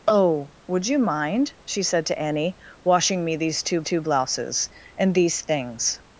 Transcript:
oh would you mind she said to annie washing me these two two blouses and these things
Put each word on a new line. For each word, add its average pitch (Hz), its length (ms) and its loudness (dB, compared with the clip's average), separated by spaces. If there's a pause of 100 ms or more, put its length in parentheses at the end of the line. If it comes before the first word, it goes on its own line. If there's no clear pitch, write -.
oh 175 420 4 (160)
would 185 220 -2
you 277 100 0
mind 185 560 0 (120)
she - 180 -4
said 170 240 0
to - 120 -2
annie 151 360 -2 (280)
washing 180 400 2
me 165 120 -2
these 156 260 -2
two 175 200 -2
two 165 200 -2
blouses 131 680 -2 (280)
and 190 180 2
these 175 260 2
things 123 600 -4 (200)